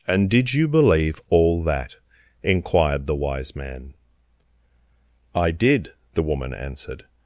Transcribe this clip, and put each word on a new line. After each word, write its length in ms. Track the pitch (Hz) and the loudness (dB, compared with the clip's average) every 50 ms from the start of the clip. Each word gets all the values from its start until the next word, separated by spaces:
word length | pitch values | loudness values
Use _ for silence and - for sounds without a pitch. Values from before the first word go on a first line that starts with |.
| _ | _
"And 220 | - 92 98 101 95 | 0 2 2 2 4
did 240 | 110 120 131 123 127 | 2 2 2 2 0
you 140 | 147 160 | 0 0
believe 540 | 151 147 160 147 113 82 80 78 78 78 - - _ | 2 2 4 4 4 4 4 2 0 -2 -6 -2 _
all 340 | 87 85 82 82 85 85 80 | 4 4 4 4 2 0 -2
that?" 320 | 80 73 67 64 - - _ _ _ _ _ _ _ _ _ - | -2 -2 -2 -6 -10 -16 _ _ _ _ _ _ _ _ _ -4
inquired 640 | - 95 90 85 - - 87 80 73 71 71 69 | -2 -2 -2 -2 0 2 2 2 2 0 -4 -4
the 80 | 73 76 | -4 -4
wise 400 | 71 71 71 67 67 67 - - | -4 -2 -4 -4 -6 -8 -10 -10
man." 380 | - 69 67 65 65 65 67 - _ _ _ _ _ _ _ _ _ _ _ _ _ _ _ _ _ _ _ _ _ _ _ _ _ _ _ _ | -12 -12 -10 -12 -14 -16 -18 -20 _ _ _ _ _ _ _ _ _ _ _ _ _ _ _ _ _ _ _ _ _ _ _ _ _ _ _ _
I 180 | 87 87 85 | 0 0 0
did," 420 | 82 82 113 127 147 123 78 - _ _ _ _ _ | 0 2 2 2 2 2 -2 -8 _ _ _ _ _
the 100 | - 80 | -2 -2
woman 300 | 76 76 69 64 65 64 | -2 -2 -4 -4 -8 -10
answered. 520 | 50 69 69 64 - - - 65 - - _ _ _ _ | -10 -10 -10 -10 -12 -12 -12 -14 -14 -16 _ _ _ _